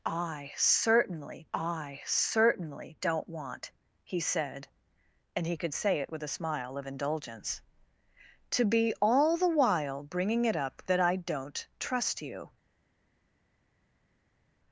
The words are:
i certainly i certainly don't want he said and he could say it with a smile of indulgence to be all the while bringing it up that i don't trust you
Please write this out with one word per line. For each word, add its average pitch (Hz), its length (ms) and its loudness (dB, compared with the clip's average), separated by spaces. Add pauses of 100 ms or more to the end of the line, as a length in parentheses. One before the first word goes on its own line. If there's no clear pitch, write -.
i 165 540 -4
certainly 160 920 2
i 160 540 -4
certainly 156 960 0
don't 165 280 0
want 143 440 -8 (320)
he 175 160 -2
said 139 480 -4 (640)
and 175 120 0
he 170 100 0
could 160 180 -2
say 190 260 2
it - 80 -4
with 156 140 -6
a 143 60 -6
smile 139 500 -4
of 135 80 -6
indulgence 139 760 -4 (920)
to 240 140 2
be 226 380 4
all 285 340 6
the 349 120 2
while 165 560 2
bringing 202 400 0
it 220 100 4
up 139 320 -2
that 180 140 4
i 180 160 4
don't 147 500 -6 (140)
trust - 400 -2
you 107 300 -8 (2250)